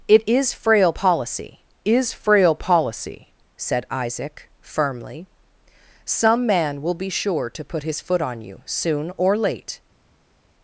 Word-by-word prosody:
"It 215 +1 +7
is 255 +3 +3
frail 205 -6 +4
policy 180 +1 -2 0.2
is 235 +3 +3
frail 195 -7 +4
policy," 165 -10 -1 0.2
said 125 -3 -2
Isaac, 130 +3 -6
firmly. 145 +3 -5 0.8
"Some 230 +2 +3
man 160 -9 +1
will 170 +4 -2
be 190 +3 -6
sure 180 -10 -1
to 155 - -10
put 155 -1 -7
his 155 -1 -3
foot 180 -2 -1
on 125 -6 -4
you, 95 -3 -15
soon 160 +1 -2
or 190 +3 +3
late." 220 - -4
175 Hz, 135 wpm, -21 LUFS, 150-210 Hz, 0.8 s, It